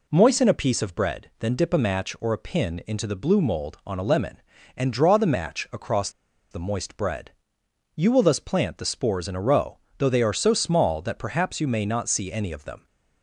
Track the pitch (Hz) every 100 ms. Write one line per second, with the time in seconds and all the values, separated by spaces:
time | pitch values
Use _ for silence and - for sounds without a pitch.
0 | _ 151 233 277 240 - 135 120 101 -
1 | 90 57 - _ 113 123 170 165 110 95
2 | 95 - 113 107 - 175 95 85 - 107
3 | 110 98 131 208 139 82 76 - - 92
4 | 101 156 85 - _ _ - - 131 113
5 | 165 214 208 104 80 - - - - 107
6 | 98 _ _ _ _ 90 90 104 - -
7 | 98 67 - _ _ _ _ _ _ -
8 | 185 262 180 131 - 190 101 - 95 -
9 | 120 92 87 92 107 139 - - _ _
10 | 139 123 113 101 214 226 - 170 101 80
11 | 92 - 113 151 180 - 151 113 104 117
12 | - - 92 110 101 76 - 53 _ _
13 | _ _